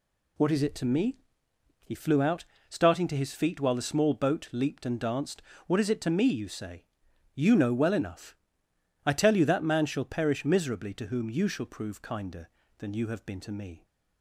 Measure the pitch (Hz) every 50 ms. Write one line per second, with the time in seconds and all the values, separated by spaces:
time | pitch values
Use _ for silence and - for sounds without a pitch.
0 | _ _ _ _ _ _ _ - 151 151 160 139 143 143 - - 135 120 127 151
1 | 202 247 - _ _ _ _ _ _ _ _ _ _ _ _ _ _ - - -
2 | - 160 156 139 139 151 175 170 - _ _ _ _ _ - - 175 165 170 175
3 | 180 160 151 139 139 131 - - 160 160 - - 139 131 123 123 120 - - 147
4 | 151 151 131 - 143 135 151 170 - - - 120 131 147 - - - 127 120 113
5 | 120 113 117 135 147 - - - _ - - - - - 170 196 220 190 220 -
6 | - 170 165 185 240 269 170 113 104 90 - - - 87 87 85 _ _ _ _
7 | _ _ _ _ _ _ _ 127 147 202 240 196 131 120 123 120 147 175 208 180
8 | 113 85 82 - - - - _ _ _ _ _ _ _ _ _ _ _ _ _
9 | _ 147 143 - - 214 220 196 151 127 175 202 - 160 156 160 156 147 - 143
10 | 123 - - - 160 151 139 - - 135 170 196 165 135 113 87 107 101 98 -
11 | 117 95 127 123 113 110 117 160 202 202 - - 120 - - - 110 107 101 -
12 | - - 120 107 98 92 87 85 82 _ _ _ _ _ _ _ - 104 101 110
13 | 117 110 113 104 _ - 98 90 - - 104 101 104 90 82 82 _ _ _ _
14 | _ _ _ _